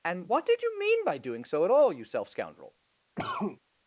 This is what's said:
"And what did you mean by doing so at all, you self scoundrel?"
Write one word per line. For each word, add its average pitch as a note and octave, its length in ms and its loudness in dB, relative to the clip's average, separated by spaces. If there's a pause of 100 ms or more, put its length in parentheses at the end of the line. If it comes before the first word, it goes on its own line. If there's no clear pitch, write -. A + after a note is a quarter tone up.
"And F3 280 -4
what C#4+ 160 2
did A#4+ 180 2
you A4+ 160 -4
mean G#4+ 260 2
by - 140 0
doing A#2+ 260 -6
so D3+ 200 0
at F#3+ 80 4
all, C4+ 200 6
you A#2+ 120 -8
self G#2+ 240 -4
scoundrel?" D#2 480 -10 (1120)